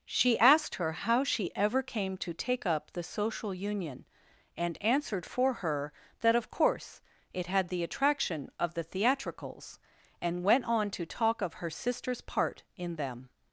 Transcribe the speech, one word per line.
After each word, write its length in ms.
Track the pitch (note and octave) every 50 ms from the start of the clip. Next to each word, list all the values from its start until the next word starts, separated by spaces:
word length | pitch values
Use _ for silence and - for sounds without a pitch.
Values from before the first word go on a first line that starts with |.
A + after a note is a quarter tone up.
| _
She 320 | - - - - B3 A#3+
asked 400 | - G#3 B3+ D4 D#4+ - - -
her 160 | - F3 D#3+
how 320 | D#3+ - - G#3+ A#3 B3+ C#4
she 280 | - - - G3+ - -
ever 260 | G#3+ G3+ G#3 A3 C4
came 340 | C4 - - A3+ G3 F#3+ F#3+ F#3
to 140 | - F3+
take 320 | E3 - - - B3+ B3 -
up 280 | F#3+ D#3+ D3+ - -
the 100 | - F3+
Social 500 | E3+ - - - G#3 A3+ G#3+ - - G#3
Union, 540 | F#3+ F3+ F#3+ G#3 G#3 G3+ F3+ D3+ B2+ C3 - _ _ _ _ _ _ _ _ _ _
and 240 | - F3 F3 E3 -
answered 440 | - G#3+ B3 D4 D4 - G#3+ F#3 F3
for 300 | - - - B3+ C4+ A#3+
her 380 | - - E3 D3 C#3+ C#3+ D3+ _ - - - _ _
that 160 | - A3+ A3+
of 140 | A#3+ A3 _
course 500 | - - D#4+ A#3 - - - - - - _ _ _ _ _ _
it 140 | - F3+ E3+
had 200 | F3 F#3+ G3 F#3
the 160 | E3+ F#3 F3
attraction 680 | E3+ E3 - - C4+ C#4+ D4 C#4+ - - F3 D3+ C3 - _ -
of 140 | F3 E3 -
the 100 | E3+ D#3+
theatricals, 960 | _ - F#3+ G#3 B3 C#4 - - F#3 - - D3+ C3 - - - - - _ _ _ _ _ _ _ _ _
and 240 | - E3+ F3 F3+ F3
went 200 | F#3+ A3+ C4+ -
on 260 | - A#3 A3 G#3 G3+
to 140 | - - E3+
talk 360 | E3 - - A#3 A3 A3+ -
of 140 | G3 E3 -
her 160 | - F3+ E3
sister's 500 | - - - A#3+ B3 - - B3+ B3 -
part 420 | - - - A3 F3 C#3+ - - _ _ _
in 180 | - F3 F3 E3+
them. 340 | D#3+ C#3+ C3 A#2+ A#2+ C3 B2 _ _ _ _